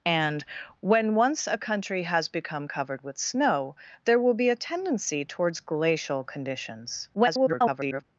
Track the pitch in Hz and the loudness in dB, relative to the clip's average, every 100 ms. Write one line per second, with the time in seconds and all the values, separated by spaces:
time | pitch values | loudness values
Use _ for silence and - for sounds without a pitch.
0 | 175 165 156 151 - - - _ 185 220 | 2 2 2 -2 -6 -14 -16 _ 2 4
1 | 220 214 247 311 - 220 - 208 - 190 | 4 4 2 0 -2 -4 -2 -4 -2 -4
2 | 170 170 156 170 - 151 147 151 135 135 | 0 0 0 -6 -4 -6 -6 -4 -4 -6
3 | 139 - - 247 285 147 135 - - - | -8 -6 -4 2 2 2 -2 -10 -20 -4
4 | - 240 247 226 247 240 - 339 381 233 | 2 4 4 4 2 2 -4 -4 0 -2
5 | - 147 143 - 175 165 - 151 160 160 | 0 -4 -4 0 0 -2 -4 0 2 2
6 | - 135 131 143 135 131 - 113 117 - | 0 -4 -4 -8 -6 -6 -10 -12 -12 -12
7 | - 196 240 254 262 247 233 135 139 135 | -8 2 2 4 2 4 2 0 -4 -6
8 | _ | _